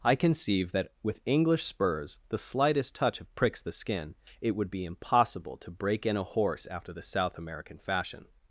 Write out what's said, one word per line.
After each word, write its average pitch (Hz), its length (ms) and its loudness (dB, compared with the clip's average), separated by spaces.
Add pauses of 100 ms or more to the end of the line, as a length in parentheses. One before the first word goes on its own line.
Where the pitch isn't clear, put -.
I 120 120 6
conceive 104 560 2
that 95 220 0 (100)
with 107 220 -2
English 160 380 4
spurs, 78 560 -2 (100)
the 110 80 -2
slightest 139 580 0
touch - 260 0
of - 140 -18
pricks - 260 0
the - 100 -6
skin, 80 440 -6 (260)
it 110 140 2
would 101 160 -2
be 92 120 -4
impossible 85 760 2
to - 120 -14
break 101 380 -2
in 104 100 0
a 95 60 -2
horse 92 420 -2
after 90 260 -10
the 85 120 -10
South 92 340 -2
American 80 400 -10
fashion. - 480 -4 (240)